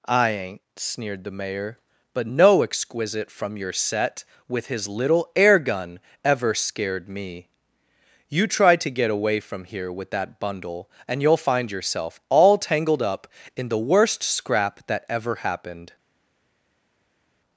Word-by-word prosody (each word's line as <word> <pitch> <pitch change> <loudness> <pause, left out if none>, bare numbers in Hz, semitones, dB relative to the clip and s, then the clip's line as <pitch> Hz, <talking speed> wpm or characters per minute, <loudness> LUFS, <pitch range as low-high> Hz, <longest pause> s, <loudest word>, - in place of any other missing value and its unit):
"I 125 -2 +4
ain't," 95 -1 -8 0.2
sneered 100 -5 -6
the 105 - -8
mayor. 100 +3 -7 0.4
"But - - -2
no 175 - +7
exquisite 110 -2 -4
from 105 +1 -8
your 95 -3 -6
set - - -1 0.2
with 120 -2 -4
his 115 -6 -4
little 135 +12 0
air 200 +1 +8
gun 95 - -5 0.2
ever 125 -6 +2
scared 95 -4 -3
me. 90 -3 -11 0.8
You 190 +9 +1
try 180 -6 +6
to 160 -3 -3
get 125 -3 0
away 105 0 0
from 95 -2 -11
here 90 -1 -8
with 95 +1 -10
that - - -5
bundle 90 -4 -8 0.2
and 125 +3 -4
you'll 155 +2 +6
find 125 -7 -1
yourself 90 -3 -5
all 205 +2 +8
tangled 155 -5 0
up 95 -1 -4 0.3
in 125 -1 -5
the 115 - -1
worst 190 - +3
scrap 100 -1 -1
that - - -3
ever 115 -1 -4
happened." 85 -1 -7
110 Hz, 145 wpm, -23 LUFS, 95-140 Hz, 0.8 s, air